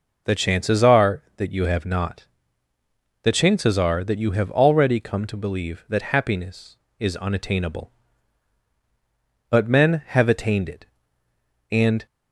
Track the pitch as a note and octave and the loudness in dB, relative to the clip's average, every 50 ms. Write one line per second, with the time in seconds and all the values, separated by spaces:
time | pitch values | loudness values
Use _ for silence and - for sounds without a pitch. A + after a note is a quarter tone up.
0 | _ _ _ _ _ - G#2+ - - G#2 F#2 F#2 - - A2 G#2 A#2 B2 B2 A2+ | _ _ _ _ _ -4 -4 -2 -2 -2 -2 -2 0 0 0 4 6 6 6 6
1 | G#2 G2 G2 - _ _ _ - G#2 F#2 F#2+ F#2+ F2+ F2 F2 F2 - F2+ F#2 F2+ | 4 2 0 -4 _ _ _ -8 -8 -6 -2 -2 -2 0 0 -2 -2 -4 -2 -2
2 | F2 D#2+ - - _ _ _ _ _ _ _ _ _ _ _ _ _ _ _ _ | -2 -4 -8 -16 _ _ _ _ _ _ _ _ _ _ _ _ _ _ _ _
3 | _ _ _ _ _ A#2 A2+ - D#3+ F3+ G#3+ F#3+ - A#2 G2 G2 F2+ E2+ E2+ F2 | _ _ _ _ _ -2 0 2 2 2 2 2 0 0 2 2 0 0 0 -2
4 | F#2 G#2 G#2+ G2+ A2 G#2+ F2+ G#2+ G2+ G2+ - A2 C3 D3 D3+ D#3 C#3+ C3 A#2+ A2+ | -2 -4 -4 -2 -2 -2 -2 -2 -4 -2 0 4 4 4 4 4 2 2 0 -2
5 | _ - - G2+ G#2 G#2 - G2+ G#2 G2+ F#2+ F#2 F2 E2+ E2 - _ - G#2+ G#2 | _ -4 -6 -6 -4 -6 -8 -8 -6 -6 -4 -4 -6 -8 -10 -12 _ -4 -4 -4
6 | - - - C#3 - - G#2 F2+ F2+ F#2+ - - - - _ _ _ _ _ _ | -2 -2 -2 -2 -2 -2 -4 -4 -6 -10 -14 -18 -20 -20 _ _ _ _ _ _
7 | A2+ G2 F2 - F#2+ G2 G2+ F#2+ - - G2+ F#2 F2+ E2+ D#2 - - - _ _ | -6 -4 -4 -4 -6 -4 -4 -4 -2 -2 -2 -2 -2 -4 -6 -10 -14 -14 _ _
8 | _ _ _ _ _ _ _ _ _ _ _ _ _ _ _ _ _ _ _ _ | _ _ _ _ _ _ _ _ _ _ _ _ _ _ _ _ _ _ _ _
9 | _ _ _ _ _ _ _ _ _ _ A#2+ A#2 G#2+ A#2 B2 C#3 D3+ D#3+ E3 D#3 | _ _ _ _ _ _ _ _ _ _ 0 0 2 2 4 4 4 4 2 -2
10 | - - - C3 A#2+ A#2 A2+ - - A2 G#2 G2+ F#2 E2 E2 - - _ _ _ | -6 -2 0 2 2 2 2 0 0 -2 -2 -2 -2 -6 -10 -16 -20 _ _ _
11 | _ _ _ _ _ _ _ _ _ _ _ _ _ _ G#2+ A2+ A2+ A2+ A2 A2 | _ _ _ _ _ _ _ _ _ _ _ _ _ _ 0 2 2 2 0 -2
12 | - _ _ _ _ _ | -6 _ _ _ _ _